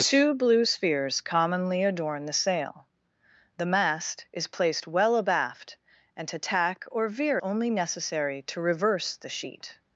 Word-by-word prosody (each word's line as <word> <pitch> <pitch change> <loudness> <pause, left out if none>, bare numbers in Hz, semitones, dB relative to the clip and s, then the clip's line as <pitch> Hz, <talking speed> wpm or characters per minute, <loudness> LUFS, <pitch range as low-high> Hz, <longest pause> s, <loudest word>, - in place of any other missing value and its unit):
Two 285 +2 +6
blue 235 -3 +4
spheres 140 - +1
commonly 180 +2 +1
adorn 155 -7 -2
the 150 - -8
sail. 185 +2 0 0.7
The 170 - -2
mast 180 -4 0
is 170 -2 -3
placed 165 0 -1
well 200 +8 +3
abaft, 225 -3 -1 0.4
and - - -10
to - - -6
tack 185 -2 0
or 225 -1 -1
veer 280 +6 0
only 215 +5 -1
necessary 160 -7 -2
to 170 - -7
reverse 175 +2 0
the - - -14
sheet. - - -9
180 Hz, 145 wpm, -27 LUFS, 165-220 Hz, 0.7 s, Two